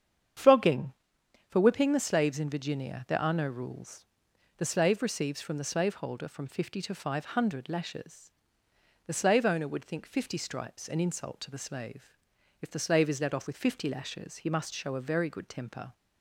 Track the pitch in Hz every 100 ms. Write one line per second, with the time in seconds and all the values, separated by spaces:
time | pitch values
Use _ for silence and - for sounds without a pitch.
0 | _ _ _ - 269 262 180 139 135 _
1 | _ _ _ _ _ 190 208 240 285 285
2 | - 170 151 139 151 143 135 139 135 123
3 | 123 - 160 165 143 120 127 127 - -
4 | _ _ _ _ _ _ - 185 170 208
5 | - - 147 143 - 151 143 170 190 -
6 | 131 123 156 - 139 - 175 196 - 190
7 | 143 143 - - 233 135 131 170 170 -
8 | - - - _ _ _ _ _ _ _
9 | - 160 190 226 233 165 147 147 - 160
10 | - 269 - - - 131 - - - 160
11 | 175 - - - - 135 - 135 113 -
12 | - _ _ _ _ _ - 156 - 160
13 | 156 139 143 135 - - 254 - 147 131
14 | - - - - 160 160 - - 143 135
15 | 127 160 165 98 - - 123 127 127 -
16 | _ _